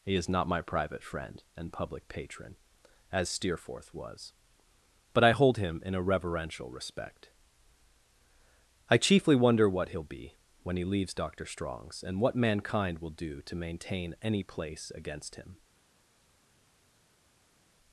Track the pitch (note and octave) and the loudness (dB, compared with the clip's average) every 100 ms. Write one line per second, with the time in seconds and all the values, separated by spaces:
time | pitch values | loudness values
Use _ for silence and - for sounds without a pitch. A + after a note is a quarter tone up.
0 | - F#2+ F2 F#2 E2 E2+ - E2+ D2+ - | 0 0 2 0 2 0 0 -2 -2 -6
1 | - D2 B1 - _ - E2+ - F2 C#2+ | -8 -8 -8 -14 _ -12 -10 -6 -6 -6
2 | _ E2+ C2 - - - _ _ _ _ | _ -12 -10 -14 -16 -18 _ _ _ _
3 | _ F#2+ F2+ - - - - B1 - D#2 | _ -2 -2 -2 -2 -2 -6 -12 -12 -12
4 | A#1 G#1 - _ _ _ _ _ _ _ | -12 -12 -18 _ _ _ _ _ _ _
5 | _ A#2+ A#2 A2 C3+ G#2+ F2+ D#2+ F#2+ F#2+ | _ 8 8 10 6 6 -2 -4 -2 0
6 | F2+ F#2 E2+ E2+ D#2+ - B1 B1+ - - | 2 2 2 -2 -4 -8 -12 -12 -12 -12
7 | G1+ _ - _ _ _ _ _ _ _ | -12 _ -20 _ _ _ _ _ _ _
8 | _ _ _ _ _ _ _ _ - A#2 | _ _ _ _ _ _ _ _ 2 4
9 | - G3 - C3+ A#2+ A2+ G#2 F#2 E2 F2+ | 6 6 8 6 8 6 4 4 -2 -6
10 | D2 C2 D#2 _ _ _ F2 F2+ F2 G2 | -8 -14 -14 _ _ _ -4 -2 0 0
11 | F#2 - D#2 - F2 - D2 A#1+ B1+ - | -2 -4 -6 -6 -12 -8 -8 -8 -12 -12
12 | F#2 F#2 A#2+ B2 A#2 G#2 - A2 F#2+ E2 | -6 0 0 2 2 0 -2 -2 -2 -4
13 | E2 D#2+ E2 C#2+ - F2 E2+ E2+ - F#2+ | -10 -8 -8 -8 -10 -8 -6 -8 -6 -6
14 | E2+ D#2 A2 G#2 F#2 - D#2+ D#2 - D#2 | -6 -6 -2 -2 -2 -8 -8 -10 -14 -12
15 | D#2 D2+ - - F2 F#2+ _ _ _ _ | -10 -10 -12 -16 -18 -20 _ _ _ _
16 | _ _ _ _ _ _ _ _ _ _ | _ _ _ _ _ _ _ _ _ _
17 | _ _ _ _ _ _ _ _ _ | _ _ _ _ _ _ _ _ _